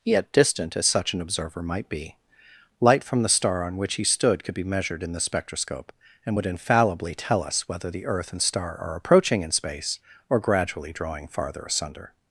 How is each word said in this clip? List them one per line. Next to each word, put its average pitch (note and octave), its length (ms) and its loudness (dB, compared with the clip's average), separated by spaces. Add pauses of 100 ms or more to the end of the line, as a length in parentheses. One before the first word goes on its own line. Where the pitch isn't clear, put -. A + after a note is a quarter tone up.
Yet G#2 280 2
distant F#2+ 440 4
as F#2 120 0
such - 260 2
an F#2 80 -2
observer E2 400 -6
might E2+ 280 -6
be, D#2+ 280 -8 (640)
light B2+ 240 8
from B2 180 0
the A2+ 80 0
star F#2 340 2
on F2+ 140 -6
which G2 180 -2
he A2 80 -4
stood G#2 400 4
could - 120 -8
be F#2+ 80 -4
measured F#2 400 -2
in E2+ 80 -6
the E2+ 80 -6
spectroscope, - 720 -4 (340)
and G#2+ 120 -2
would G2+ 100 0
infallibly F2+ 680 2
tell F#2+ 300 -2
us - 240 -6
whether F2+ 220 -6
the F#2 160 -8
earth F#2+ 260 -4
and F2+ 100 -6
star F2 360 -4
are E2 180 -6
approaching C3+ 460 4
in D#2 100 -6
space - 480 -6 (300)
or A#2+ 100 2
gradually F2 540 0
drawing D#2 340 -8
farther D2 360 -6
asunder. - 520 -8 (180)